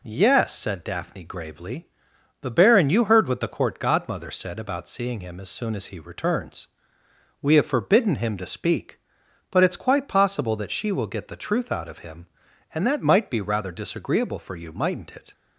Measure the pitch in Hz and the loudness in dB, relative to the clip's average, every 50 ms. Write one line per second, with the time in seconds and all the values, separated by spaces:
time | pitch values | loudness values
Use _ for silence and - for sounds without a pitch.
0 | - 113 107 127 185 247 277 240 - - - - - 117 101 90 - - 95 87 | -12 -8 0 2 4 6 6 4 2 2 -4 -4 -2 -4 -4 -4 -4 -6 -6 -6
1 | 85 - - 98 85 85 - 90 82 80 78 - 85 92 120 165 175 _ _ _ | -6 -8 -14 -14 -12 -10 -8 -8 -8 -8 -10 -10 -8 -8 -8 -8 -10 _ _ _
2 | _ _ _ _ _ _ _ _ - 127 113 160 185 226 240 202 156 135 160 226 | _ _ _ _ _ _ _ _ -8 -2 4 6 6 8 8 6 6 4 4 2
3 | 226 180 220 226 180 127 127 - - - - - 135 113 - - - 120 147 175 | 4 6 4 4 4 2 -2 -2 -2 -6 0 0 0 0 0 -2 0 0 0 0
4 | - - 101 87 80 80 - - - 92 87 107 110 - 92 87 - - - - | 0 -4 -8 -8 -8 -10 -10 -8 -8 -6 -6 -6 -6 -6 -6 -6 -6 -8 -8 -6
5 | 120 123 120 104 90 90 87 90 95 - - - 120 113 110 101 - - 98 85 | -4 -4 -4 -6 -8 -10 -10 -10 -8 -8 -6 -4 -4 -4 -2 -4 -6 -8 -10 -12
6 | 76 85 85 - - 175 170 113 - - - - - _ _ _ _ _ _ _ | -12 -14 -10 -4 -2 -2 -2 -2 -4 -8 -14 -16 -18 _ _ _ _ _ _ _
7 | _ _ _ _ _ _ _ _ - 143 156 151 131 - - 120 107 _ 190 240 | _ _ _ _ _ _ _ _ 2 6 6 6 6 4 0 -2 2 _ 4 4
8 | 233 214 147 98 117 113 107 92 92 - - - - 165 170 110 - - - _ | 4 4 0 0 0 -2 -2 -4 -4 -8 -8 -2 0 0 0 0 -2 -10 -20 _
9 | _ _ _ _ _ _ _ _ _ _ - 185 185 180 - - - 247 269 285 | _ _ _ _ _ _ _ _ _ _ 4 4 4 4 2 0 2 2 2 2
10 | 277 - - 196 196 190 - - 131 113 110 101 104 95 - - - 208 196 143 | 0 0 2 2 2 2 0 -2 -2 -2 -2 -2 -2 -6 -6 -4 -2 -2 -2 -2
11 | 113 98 - 107 - - 92 - - - 208 247 240 - 110 87 76 82 80 - | -2 -2 -4 -6 -6 -6 -12 -12 -4 -2 -2 -2 0 -2 -4 -4 -4 -8 -12 -12
12 | - 82 80 82 87 _ _ _ _ _ _ _ _ _ - 156 180 240 294 262 | -12 -12 -12 -12 -16 _ _ _ _ _ _ _ _ _ -4 0 0 0 0 2
13 | 175 143 165 214 220 - - 110 98 92 104 107 98 92 85 95 104 - - 104 | 4 4 4 4 4 0 -4 -4 0 0 -2 -2 -2 -4 -6 -6 -8 -6 -8 -8
14 | 92 - 147 214 247 180 101 87 - - 95 85 85 80 78 95 135 180 180 113 | -4 0 0 0 0 -2 -6 -8 -6 -8 -8 -8 -8 -10 -4 -2 -2 -2 -2 -4
15 | 82 - - - _ - _ _ _ _ _ | -10 -14 -16 -18 _ -20 _ _ _ _ _